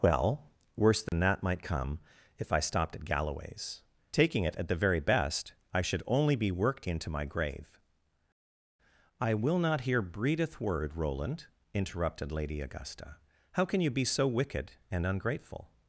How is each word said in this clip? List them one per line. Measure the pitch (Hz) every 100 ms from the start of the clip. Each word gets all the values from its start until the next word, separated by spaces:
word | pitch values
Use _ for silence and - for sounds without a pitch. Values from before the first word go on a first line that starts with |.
Well, | 87 67 85 151 - _ _
worse | - 107 110
than | - 85
that | 92 98
might | 92 92
come, | - 76 65 78 - - _ _
if | -
I | 80
stopped | - 95 78 -
at |
Galloway's. | 78 73 76 - - - - - _ _ _
Taking | - 160 135
it | 85 -
at | 85
the | 87
very | 98 85
best, | 73 117 73 - - _ _
I | 92
should | 90 90 -
only | 127 147 135
be | 104
worked | 87 113 131 92
into | 82 -
my | 76 73
grave." | 85 76 71 - _ _ _ _ _ _ _ _ _ _ _ _ _ _ _
"I | 120
will | 107 123 180
not | 165 151
hear | 123 123
breedeth | 92 101 127 160 160 -
word, | 107 80 78 80
Roland," | 76 67 82 165 - _ _
interrupted | 101 98 87 82 - 76
Lady | 78 73 76
Augusta. | 69 - - - - - _ _ _
"How | - 185
can | 190
you | 160
be | 123 127
so | - 139
wicked | 117 139 - 69 - _
and | 90 90
ungrateful?" | 95 110 143 - - - _